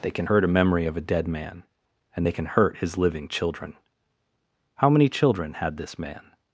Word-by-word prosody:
'They - - -4
can 85 - -5
hurt 105 +2 +3
a - - +2
memory 90 -2 +3
of 80 +1 -5
a - - -3
dead 85 +2 -2
man, 85 +2 -8 0.5
and 85 0 -2
they 85 - +2
can 80 - -6
hurt 80 - +2
his 90 +1 -5
living 80 -5 -1
children. 85 -2 -5 1.0
How 135 - +5
many 145 -1 +6
children 100 - 0
had 80 -2 -5
this - - -11
man? - - -10
85 Hz, 200 wpm, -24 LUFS, 80-95 Hz, 1.0 s, many